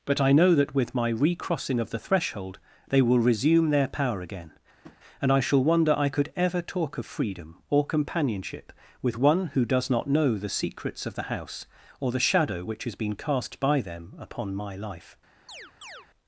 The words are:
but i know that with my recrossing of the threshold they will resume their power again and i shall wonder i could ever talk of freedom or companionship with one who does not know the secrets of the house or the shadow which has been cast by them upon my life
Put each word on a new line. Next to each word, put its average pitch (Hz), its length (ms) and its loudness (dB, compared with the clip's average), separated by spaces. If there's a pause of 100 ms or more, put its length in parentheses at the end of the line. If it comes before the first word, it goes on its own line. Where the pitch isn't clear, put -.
but 143 140 -2
i 135 120 4
know 170 240 6
that 143 180 2
with 131 220 0
my 117 140 0
recrossing 135 680 0
of 110 120 -4
the 110 80 -4
threshold 98 580 -2 (320)
they 135 140 4
will 123 160 6
resume 127 500 4
their 143 180 2
power 127 340 -4
again 87 300 -10 (680)
and 135 100 2
i 135 100 4
shall 135 220 2
wonder 160 300 4
i 143 160 2
could 143 280 -2
ever 175 240 0
talk 170 360 -4
of 120 80 -6
freedom 87 680 -6
or 143 140 4
companionship 143 880 -2 (300)
with 123 160 0
one 156 300 4
who 131 180 2
does 127 240 0
not 120 180 0
know 139 300 0
the 101 120 -6
secrets - 580 -6
of 107 80 -8
the - 140 -8
house 90 360 -8 (340)
or 131 120 -2
the 123 80 -2
shadow 110 440 0
which 107 220 -6
has 110 120 -4
been 104 200 -2
cast - 460 -4
by 139 220 2
them 87 360 -10
upon 104 380 -6
my 101 200 -6
life 98 400 -10 (1120)